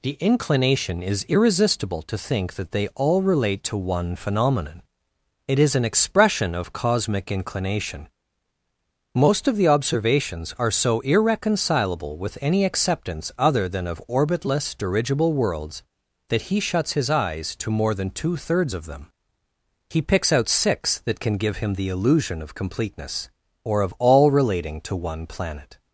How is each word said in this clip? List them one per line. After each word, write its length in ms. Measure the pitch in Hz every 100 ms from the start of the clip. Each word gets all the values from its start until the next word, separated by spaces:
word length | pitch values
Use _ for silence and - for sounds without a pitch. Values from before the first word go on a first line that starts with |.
The 140 | 131 143
inclination 840 | 190 240 - 139 131 139 - 87
is 240 | 90 101 -
irresistible 720 | 196 233 180 208 - 98 82
to 140 | - 107
think 380 | - 110 90
that 160 | - 92
they 160 | 104 101
all 260 | - 143 185
relate 420 | 190 165 107 98
to 120 | - 104
one 380 | 92 87 87
phenomenon. 640 | 87 - 104 127 120 73 78 _ _ _ _ _ _ -
It 120 | 135
is 160 | 147
an 100 | 139
expression 720 | 117 - - 190 208 - 92
of 180 | 87 87
cosmic 580 | - 120 120 110 98 -
inclination. 800 | 98 92 95 95 104 - 76 76 _ _ _ _ _ _ _ _ _ _
Most 340 | 123 170 208 -
of 100 | 214
the 100 | 175
observations 880 | 147 - 120 107 143 - 85 80 -
are 140 | 117
so 300 | - 127 113
irreconcilable 1160 | 131 185 220 220 214 208 - 147 98 90 73 78
with 220 | 98 -
any 240 | 139 190
acceptance 680 | 196 - - 165 - 80 - -
other 320 | 143 131 92
than 160 | 92
of 160 | 87 85 -
orbitless, 680 | 127 151 170 135 143 -
dirigible 580 | - 98 101 123 139 165
worlds 500 | 147 110 80 78 - _ _ _ _ _
that 200 | 117 -
he 100 | 202
shuts 340 | - 175 151
his 180 | 151 123
eyes 440 | 151 98 80 80 -
to 120 | -
more 240 | 110 110
than 160 | 101 95
two 280 | - 156 170
thirds 360 | - 170 156
of 140 | 90 78
them; 260 | 69 71 _ _ _ _ _ _ _ _
he 120 | 165
picks 300 | - 190 -
out 160 | 143 110
six 520 | - 208 - - -
that 200 | - 113
can 160 | 113 101
give 220 | 107 101
him 160 | 107
the 160 | 98 95
illusion 520 | 92 110 156 - 82
of 120 | 78
completeness, 760 | - 95 - 95 - 69 - - _ _ _ 113
or 160 | 104
of 100 | 95 -
all 320 | 123 135 147
relating 480 | 139 127 90 80 78
to 160 | - 92
one 320 | 85 80 80
planet. 500 | - 85 73 - - _